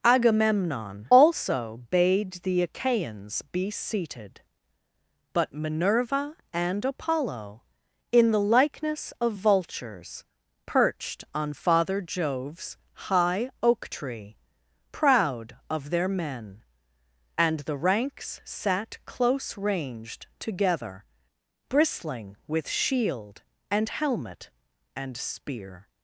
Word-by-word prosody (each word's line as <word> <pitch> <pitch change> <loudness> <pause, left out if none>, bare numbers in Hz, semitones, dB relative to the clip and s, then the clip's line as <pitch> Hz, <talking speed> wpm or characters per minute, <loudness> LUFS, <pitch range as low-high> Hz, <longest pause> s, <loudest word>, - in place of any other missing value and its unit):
Agamemnon 205 - +3
also 125 - +6
bade 185 +2 +3
the 185 -1 +1
Achaeans 160 - -2
be 180 +6 -3
seated. 165 - -6 0.9
But - - 0
Minerva 220 - 0 0.2
and 180 +6 -1
Apollo, 255 - -3 0.5
in 235 -1 +7
the 215 - +3
likeness 280 +8 +2
of 235 -1 +1
vultures, 185 - -1 0.4
perched - - +1
on 150 -1 -3
father 175 +5 +2
Jove's 150 -3 -4 0.2
high 185 +5 +1
oak 235 0 +3
tree, 110 -6 -8 0.6
proud 145 - +2
of 150 -2 -4
their 175 +2 +1
men; 130 - -5 0.7
and 160 -2 +3
the 145 0 -4
ranks 205 - -1
sat 200 +2 -3
close 250 -1 -1
ranged 145 - -4
together, 175 - -2 0.6
bristling 155 - 0
with 160 -1 -2
shield 130 - -1 0.3
and 215 +2 +2
helmet 275 -2 -3 0.4
and 135 -1 -7
spear. 100 -7 -7
180 Hz, 95 wpm, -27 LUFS, -, 0.9 s, in